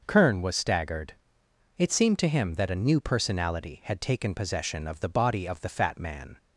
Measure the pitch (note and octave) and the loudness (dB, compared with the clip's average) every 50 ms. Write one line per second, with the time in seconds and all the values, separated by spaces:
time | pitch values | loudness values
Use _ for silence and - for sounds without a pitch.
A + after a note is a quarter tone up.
0 | - - - G#3 F#3+ C3+ G#2 F2+ F2+ F#2 F2+ - - - G2 E2+ D#2+ - D#2+ D#2+ | -10 4 6 6 6 6 4 2 -2 -2 -2 -2 0 0 0 0 0 -4 -6 -8
1 | D#2 - - _ _ _ _ _ _ _ _ _ _ _ _ - F3 - - - | -8 -10 -16 _ _ _ _ _ _ _ _ _ _ _ _ 0 0 0 4 2
2 | A3+ A3+ G#3 - - D#3+ D3+ D3+ G#2+ F2 D#2+ D#2+ G2 F#2 F#2 F#2 G#2+ C#3 D#3+ D3 | 4 4 4 2 2 2 2 2 0 0 0 -2 0 0 0 0 2 4 4 2
3 | - - C3 A2+ - - G2 F2 E2+ E2+ E2+ E2 - F2 - - - - G#2+ F2+ | 2 0 0 0 0 0 0 0 0 0 -2 -4 -6 -8 -14 -12 -6 -6 -6 -4
4 | - - B2+ - - G#2 F2+ - G#2 F#2 F#2+ E2 D2+ - - D#2 D#2 D#2 D#2 - | 0 -2 -2 0 0 -4 -2 -4 -4 -4 -4 -4 -4 -4 -6 -6 -6 -6 -6 -6
5 | - F2+ - A#2+ A#2 B2 A#2 G2+ F2+ E2+ F2+ - - F#2 - - G#2 E2 - - | -6 -2 0 2 2 2 2 0 -4 -6 -6 -6 -8 -8 -2 0 -2 -2 0 -6
6 | E2+ E2 D2+ C#2+ C2 C2 B1+ - _ _ _ | -8 -8 -8 -10 -14 -16 -18 -20 _ _ _